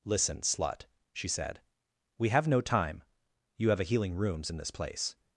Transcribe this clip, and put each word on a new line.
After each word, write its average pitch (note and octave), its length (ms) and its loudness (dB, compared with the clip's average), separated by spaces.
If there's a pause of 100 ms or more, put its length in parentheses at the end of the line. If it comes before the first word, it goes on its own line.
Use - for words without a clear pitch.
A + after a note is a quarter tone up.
"Listen, G2+ 380 0
slut," - 440 -2 (280)
she - 140 -6
said, - 340 -4 (560)
"we A2+ 120 2
have D3 180 4
no C3+ 120 6
time. F#2+ 440 0 (540)
You A2 120 4
have G2+ 100 4
a F#2+ 60 0
healing G2 300 0
rooms F2 360 -2
in E2 80 -6
this D#2 140 -8
place. - 460 -8 (200)